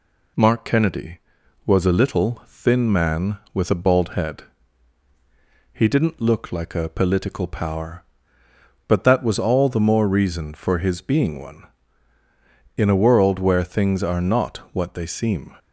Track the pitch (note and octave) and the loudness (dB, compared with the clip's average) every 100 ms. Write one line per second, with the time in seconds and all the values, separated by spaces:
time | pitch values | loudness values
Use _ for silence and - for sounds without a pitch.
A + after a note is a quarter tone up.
0 | _ _ _ - A2 A#2 - A#2 G#2+ C#2+ | _ _ _ 2 2 2 -2 0 0 -2
1 | D#2+ E2+ _ _ _ _ - F#2+ F2+ F2+ | -12 -18 _ _ _ _ 2 2 4 2
2 | - E2+ G2+ A#2+ - - A#2+ B2 A#2+ F#2+ | 2 0 -2 -4 -16 -4 0 2 2 2
3 | E2 D#2+ F#2+ G#2 _ G2 F2+ F2+ F#2 F2+ | 0 -2 -4 -6 _ -6 -2 0 2 2
4 | E2+ - D#2 D2 - _ _ _ _ _ | 0 -4 -6 -8 -20 _ _ _ _ _
5 | _ _ _ _ _ _ _ - A2+ C#3 | _ _ _ _ _ _ _ 0 2 2
6 | D#3+ - A#2 A2 - F2 E2+ F2 D#2+ - | 0 -2 0 0 -2 -8 -6 -6 -6 -2
7 | F#2 F#2+ G2 - F2 - E2 D#2+ D#2+ E2+ | 0 0 -4 -8 -8 -6 -8 -6 -10 -14
8 | _ _ _ _ _ _ _ _ - G#2 | _ _ _ _ _ _ _ _ -2 2
9 | C3 C3 A#2 G#2 G2+ B2+ C#3 A#2+ G#2+ A2 | 2 2 0 -2 0 2 2 2 2 2
10 | G#2 G2 G2 E2+ D2+ D#2 - F2+ F#2+ F2 | 2 2 2 -2 -8 -8 -2 0 -2 -4
11 | - D3+ G#2 C#2+ C#2 D2+ - _ _ _ | -2 -2 -2 -4 -14 -18 -20 _ _ _
12 | _ _ _ _ _ _ _ - G2+ G2 | _ _ _ _ _ _ _ -2 2 4
13 | A2+ A#2+ G2 F#2+ F#2 F2+ F2 - G2 F#2 | 4 4 4 2 0 0 0 -2 0 0
14 | F2 F2 F2+ A#2 F#2 - - F#2 F2 - | -2 -2 0 -2 -4 -10 -10 -6 -6 -8
15 | E2+ - A2+ F2 - - _ | -10 -6 -4 -4 -6 -20 _